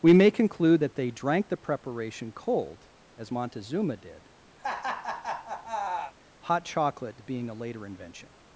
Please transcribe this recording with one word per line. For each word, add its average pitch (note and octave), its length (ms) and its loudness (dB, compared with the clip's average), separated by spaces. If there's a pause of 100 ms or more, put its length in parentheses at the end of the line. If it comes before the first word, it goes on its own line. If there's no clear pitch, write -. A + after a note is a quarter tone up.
We E3 120 10
may F#3 180 10
conclude E3+ 500 4
that D3 160 0
they B2+ 160 -2
drank D3 380 -2
the F3+ 80 -2
preparation A#2 720 -6
cold, A2 560 -4 (300)
as A#2 160 -10
Montezuma B2 680 -4
did, D#2+ 320 -20 (2000)
hot E3+ 260 -2
chocolate C#3 600 -4
being B2 240 -6
a A2 40 -10
later A2+ 320 -10
invention. F#2 440 -16 (260)